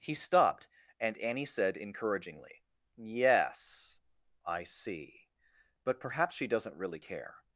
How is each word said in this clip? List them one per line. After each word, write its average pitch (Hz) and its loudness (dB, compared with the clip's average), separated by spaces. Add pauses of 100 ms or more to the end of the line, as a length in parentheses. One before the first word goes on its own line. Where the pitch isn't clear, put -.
He 151 -4
stopped, - 4 (320)
and 110 0
Annie 120 -2
said 95 0
encouragingly: 98 -6 (340)
"Yes, 113 2 (440)
I 85 -4
see. - -10 (560)
But 127 -2
perhaps 139 -2
she 139 -4
doesn't 107 -2
really 85 -6
care." - -12 (120)